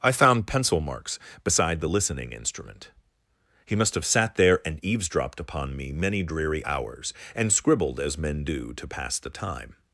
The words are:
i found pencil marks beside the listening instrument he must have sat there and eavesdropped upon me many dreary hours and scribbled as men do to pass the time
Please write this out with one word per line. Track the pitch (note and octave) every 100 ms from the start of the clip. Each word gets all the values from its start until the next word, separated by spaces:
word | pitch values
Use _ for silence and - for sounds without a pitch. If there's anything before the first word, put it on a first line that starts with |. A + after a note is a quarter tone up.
i | B2+
found | C3 C3+ A#2+ G#2
pencil | C3+ B2+ E2
marks | D2+ B1 - - - -
beside | - - E2 E2
the | D#2
listening | G2+ - C#2 A#1+
instrument | A#1 - - A1 G1+ - _ _ _ _ _ _ _ -
he | G#2+
must | A2 -
have | -
sat | A#2+ A2 -
there | F#2 F2+
and | E2 D2+
eavesdropped | F#2 A2+ F#2 D#2 B1+ -
upon | - D2+ C#2 C2+
me | C2+
many | D2 F#2+ G2+
dreary | E2+ D#2+ D#2 D#2
hours | - C#2 A1+ B1 - - -
and | - A2+
scribbled | - - C#3+ D2 B1+
as | C#2+ D#2
men | D#2 D2
do | D2 C#2+ A#1+
to | A#1+ C2+
pass | - C2 -
the | -
time | - G2 B1 A1+ - _